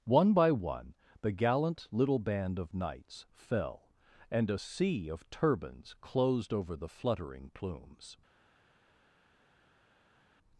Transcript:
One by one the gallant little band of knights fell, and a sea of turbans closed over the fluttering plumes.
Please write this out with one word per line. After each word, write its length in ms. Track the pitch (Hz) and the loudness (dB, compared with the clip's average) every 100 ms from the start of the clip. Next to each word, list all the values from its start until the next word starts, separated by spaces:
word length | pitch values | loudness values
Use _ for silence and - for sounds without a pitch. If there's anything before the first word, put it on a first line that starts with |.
One 280 | - 135 196 | 6 6 8
by 180 | 190 165 | 6 6
one 440 | 135 85 62 62 - _ - | 4 -2 -6 -10 -20 _ -4
the 100 | 107 | -4
gallant 560 | 98 117 131 160 165 - | 2 2 4 0 -4 -6
little 260 | 107 135 135 | 0 2 2
band 400 | 110 101 92 92 | 0 -2 -2 -4
of 160 | 85 | -4
knights 540 | 95 87 65 - - - | -4 -4 -8 -16 -20 -20
fell, 600 | - - 117 69 - _ _ _ - - | -20 -2 -2 -2 -8 _ _ _ -20 -4
and 180 | 113 107 | -2 0
a 80 | 101 | -2
sea 540 | - - 190 139 78 | -6 -2 0 0 -4
of 200 | 80 - | -8 -10
turbans 640 | - 160 110 67 62 - - | 0 2 2 -4 -14 -20 -20
closed 540 | - 131 131 123 104 | -4 0 2 0 -2
over 200 | 110 87 | -4 -4
the 140 | 78 80 | -8 -10
fluttering 640 | - 123 98 76 65 67 | -6 -2 -2 -6 -12 -16
plumes. 640 | - 95 73 - - - - _ _ _ _ _ _ _ _ _ _ _ _ _ _ _ _ _ _ _ _ _ _ _ | -8 -8 -8 -14 -20 -20 -20 _ _ _ _ _ _ _ _ _ _ _ _ _ _ _ _ _ _ _ _ _ _ _